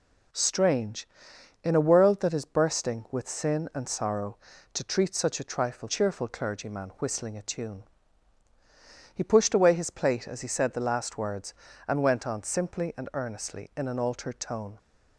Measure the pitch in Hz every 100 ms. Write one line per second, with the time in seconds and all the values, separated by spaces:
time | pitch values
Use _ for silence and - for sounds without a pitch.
0 | _ _ _ - - - 185 131 107 110
1 | - _ - - - _ 170 165 151 170
2 | 196 202 165 160 - 156 160 - 127 113
3 | 113 127 - - 156 151 165 139 120 -
4 | 107 104 101 - - - _ - - -
5 | 190 - 165 - - - 123 - 117 -
6 | 202 - 120 - 110 104 110 104 95 -
7 | 139 - 117 107 - - 113 98 - _
8 | _ _ _ _ _ _ _ _ - -
9 | - - 180 220 - 208 180 170 170 -
10 | 147 120 - 123 123 - 127 120 120 120
11 | - - 104 101 - - - - - 143
12 | 139 123 131 110 - - 180 - 170 -
13 | 131 143 123 107 - 101 - - 131 123
14 | 120 123 135 - - 113 104 107 _ _
15 | _